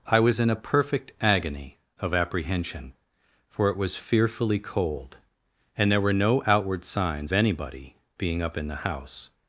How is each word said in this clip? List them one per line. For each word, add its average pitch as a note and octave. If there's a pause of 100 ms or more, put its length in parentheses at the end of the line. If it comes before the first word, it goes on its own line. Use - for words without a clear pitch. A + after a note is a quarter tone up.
I A2+
was A2+
in A#2
a A2+
perfect - (100)
agony D#2+ (220)
of F2
apprehension, E2+ (540)
for G2+
it F#2+
was F#2+
fearfully A2
cold, D#2 (580)
and G2+
there G2+
were G2+
no G#2
outward G2
signs D2+
anybody D#2 (200)
being E2+
up E2
in D2+
the D2
house. C#2+ (180)